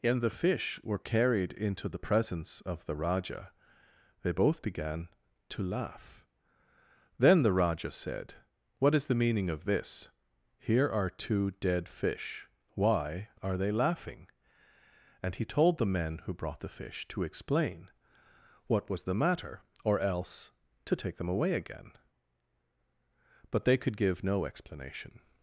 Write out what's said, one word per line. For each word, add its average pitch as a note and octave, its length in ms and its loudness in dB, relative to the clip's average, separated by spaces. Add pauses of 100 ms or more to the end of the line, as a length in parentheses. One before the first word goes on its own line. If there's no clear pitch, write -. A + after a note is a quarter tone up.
And A#2+ 180 2
the A#2 80 2
fish - 540 0
were G#2 140 -2
carried A2 560 2
into G2+ 340 -2
the E2+ 120 -6
presence G2 600 -2
of F2 240 -6
the D#2 100 -4
Raja E2+ 580 -4 (720)
they F2+ 80 0
both G#2 300 2
began E2 480 -6 (400)
to - 140 -6
laugh: F#2+ 640 -8 (920)
then D#3 260 8
the G#2 100 6
Raja E2+ 380 2
said - 440 -8 (440)
"What D3 160 4
is D3 120 0
the B2 80 2
meaning A#2 340 2
of D#2+ 160 -4
this? - 440 -2 (480)
Here B2+ 320 2
are G2+ 200 0
two G2+ 420 0
dead F2+ 380 0
fish, - 600 -4 (200)
why F#2+ 600 0 (120)
are F#2+ 160 -2
they G2 140 0
laughing?" A#2+ 580 -4 (960)
And F#2 120 -2
he A#2 100 -2
told E3 320 4
the A#2+ 80 0
men E2 340 -2
who - 140 -8
brought D#2 280 -6
the - 100 -10
fish - 400 -12
to G2 140 -4
explain F#2+ 680 -2 (760)
what G#2+ 220 2
was F#2 140 -4
the F#2 120 -2
matter A#2+ 460 -2 (220)
or G#2 160 4
else F2+ 520 -2 (340)
to - 100 0
take - 220 -6
them F2 120 -2
away C3 240 0
again. - 400 -8 (1600)
But A#2+ 140 0
they C3 120 6
could A#2 200 -2
give F#2+ 260 2
no F#2+ 220 2
explanation. - 760 -10 (220)